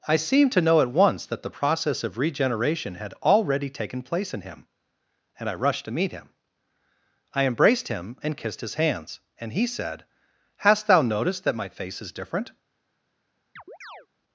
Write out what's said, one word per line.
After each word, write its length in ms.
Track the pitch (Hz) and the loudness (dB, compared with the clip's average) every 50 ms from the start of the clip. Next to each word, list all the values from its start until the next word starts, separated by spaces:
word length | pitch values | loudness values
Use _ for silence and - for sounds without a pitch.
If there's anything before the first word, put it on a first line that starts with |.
| - | 0
I 80 | - 156 | 0 0
seemed 360 | 156 - - 262 285 294 262 - | 0 0 2 4 4 4 6 4
to 80 | 185 | 2
know 200 | 165 160 165 160 | 4 6 6 4
at 100 | 135 123 | 4 4
once 360 | 123 160 196 180 104 92 - | 4 4 4 4 4 0 -6
that 160 | - 117 - - | -6 -8 -6 -6
the 80 | 110 | -10
process 520 | - - - 143 160 - - 156 131 - - | -6 -2 0 0 0 0 0 -2 -2 -2 -4
of 140 | 107 92 | -4 -2
regeneration 800 | 110 139 165 139 - 135 131 120 107 113 143 165 170 - 101 87 | -2 -2 -2 0 0 0 0 2 0 0 0 0 -2 -4 -8 -6
had 180 | 87 107 101 - _ | -6 -8 -10 -10 _
already 480 | - 151 185 226 208 151 135 139 143 135 | 4 4 4 4 4 2 0 0 -2 -6
taken 320 | 135 - 107 95 - 127 | -4 -4 -6 -4 -4 -8
place 320 | 123 - 170 180 202 - - | -4 -2 -4 -4 -2 -4 -6
in 80 | 104 | -8
him, 240 | 92 95 78 65 - _ _ _ _ _ _ _ _ _ _ _ _ _ _ - | -8 -10 -12 -14 -18 _ _ _ _ _ _ _ _ _ _ _ _ _ _ -6
and 80 | 110 | -6
I 60 | 110 92 | -4 -2
rushed 320 | 87 120 139 131 - - | 0 0 0 0 -2 -6
to 60 | 117 | -6
meet 200 | 113 151 196 165 | -2 -2 -2 -2
him. 180 | 104 82 80 - _ _ _ _ _ _ _ _ _ _ _ _ _ _ _ _ _ _ _ _ - | -4 -10 -16 -18 _ _ _ _ _ _ _ _ _ _ _ _ _ _ _ _ _ _ _ _ -2
I 120 | 139 139 | 0 0
embraced 420 | 131 120 - 151 202 254 233 - | 0 2 4 4 4 4 2 -2
him 300 | - 107 90 87 104 127 _ - | -6 -6 -6 -6 -10 -12 _ -6
and 140 | 151 151 | -6 -6
kissed 240 | - - 110 - - | -4 -6 -6 -6 -6
his 140 | - 107 - | -10 -8 -2
hands, 440 | - 160 160 113 85 78 - - - _ _ _ _ | 0 0 0 0 -2 -8 -12 -18 -18 _ _ _ _
and 140 | 117 110 110 | -10 -6 -2
he 140 | 175 247 | -2 -4
said, 380 | 233 - - 92 82 80 - - _ _ _ _ _ _ _ _ _ _ | -2 -4 -6 -6 -6 -8 -10 -14 _ _ _ _ _ _ _ _ _ _
"Hast 300 | _ - 202 214 214 - | _ 4 4 4 4 6
thou 160 | - 190 170 135 | 6 6 6 6
noticed 400 | 113 107 104 120 170 190 - _ | 4 2 2 2 0 -2 0 _
that 120 | 147 120 | -2 -2
my 140 | 113 101 92 | -2 -6 -8
face 320 | _ - 98 92 92 - | _ -6 -8 -8 -6 -10
is 100 | 107 90 | -12 -12
different?" 400 | _ 98 95 - - 190 240 - _ _ _ _ _ _ _ _ _ _ _ _ _ _ _ _ _ _ _ _ _ - - - 523 - - - - - 480 _ _ _ _ _ | _ -10 -8 -4 -4 -4 -4 -6 _ _ _ _ _ _ _ _ _ _ _ _ _ _ _ _ _ _ _ _ _ -20 -20 -20 -20 -18 -18 -18 -18 -18 -20 _ _ _ _ _